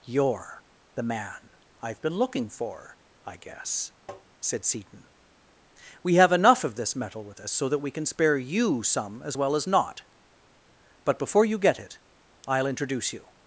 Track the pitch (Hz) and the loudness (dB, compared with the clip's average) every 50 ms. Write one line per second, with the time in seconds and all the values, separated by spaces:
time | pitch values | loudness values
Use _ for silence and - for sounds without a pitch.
0 | _ 123 120 139 139 135 113 95 - - - - _ _ _ _ _ _ _ 131 | _ -2 0 2 2 2 0 -2 -8 -14 -16 -18 _ _ _ _ _ _ _ -4
1 | 117 117 117 110 104 95 - - - - - _ _ _ _ _ - 117 110 - | -4 -2 -4 -4 -6 -10 -12 -14 -18 -20 -20 _ _ _ _ _ -10 -10 -8 -6
2 | - 156 170 190 247 254 - 139 117 104 - - 120 107 85 - - - - _ | -6 -4 0 0 -2 -2 0 -6 -6 -6 -6 -6 -6 -6 -6 -12 -16 -20 -20 _
3 | _ _ _ _ _ - 92 87 - - - - - - - - - - - _ | _ _ _ _ _ -16 -16 -14 -16 -16 -16 -12 -8 -6 -6 -6 -6 -8 -12 _
4 | _ - - - _ _ _ _ - - 127 110 - - - 110 98 - - 113 | _ -18 -18 -18 _ _ _ _ -6 -4 -4 -2 -4 -4 -4 -4 -10 -12 -20 -20
5 | - - _ _ _ _ _ _ _ _ _ _ _ _ _ - - - - - | -20 -20 _ _ _ _ _ _ _ _ _ _ _ _ _ -20 -20 -20 -20 -6
6 | - 180 175 175 185 170 180 175 185 226 254 - - 135 104 113 113 - - 135 | 0 4 8 8 8 8 8 8 8 8 6 6 2 -4 -4 -4 -6 -6 -4 -6
7 | 113 101 - 110 104 104 101 - 107 101 - - 143 131 147 139 143 143 - 156 | -8 -8 -8 -12 -12 -12 -16 -14 -12 -8 -4 -2 0 0 0 0 -2 -4 -6 -4
8 | 156 - - - 160 156 147 139 127 127 165 220 247 214 143 120 104 - - 135 | -6 -6 0 2 4 4 4 2 0 -2 0 0 2 2 2 0 0 0 -2 -2
9 | 107 98 107 123 151 151 135 135 139 139 147 151 - 185 196 180 92 - - - | -2 -4 -10 -10 -10 -8 -2 -2 0 2 2 0 0 -2 -2 -4 -4 -6 -10 -16
10 | - _ _ _ _ _ _ _ _ _ _ _ _ _ _ _ _ _ - _ | -20 _ _ _ _ _ _ _ _ _ _ _ _ _ _ _ _ _ -20 _
11 | _ 151 135 - 135 - - 202 226 214 220 208 196 180 127 - 104 85 - - | _ -2 0 0 -4 2 4 4 4 4 2 2 2 2 2 2 -8 -16 -18 -20
12 | _ _ _ _ _ _ _ _ - - 131 131 135 139 135 - 143 131 135 120 | _ _ _ _ _ _ _ _ -4 -2 0 0 0 0 -2 -4 -4 -4 -4 -4
13 | - - - 110 - - - _ _ | -4 -6 -8 -8 -16 -18 -20 _ _